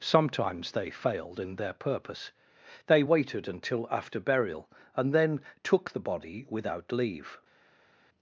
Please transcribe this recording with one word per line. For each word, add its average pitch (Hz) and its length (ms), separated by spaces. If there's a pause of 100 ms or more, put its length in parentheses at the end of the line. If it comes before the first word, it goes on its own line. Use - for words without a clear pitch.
Sometimes 98 720
they 95 160
failed 90 500
in 95 160
their 98 180
purpose - 600 (540)
they 151 160
waited 139 460
until 113 420
after 110 300
burial 107 500 (260)
and 135 180
then 156 280 (220)
took - 280
the - 120
body 92 500
without 98 420
leave. 113 480 (840)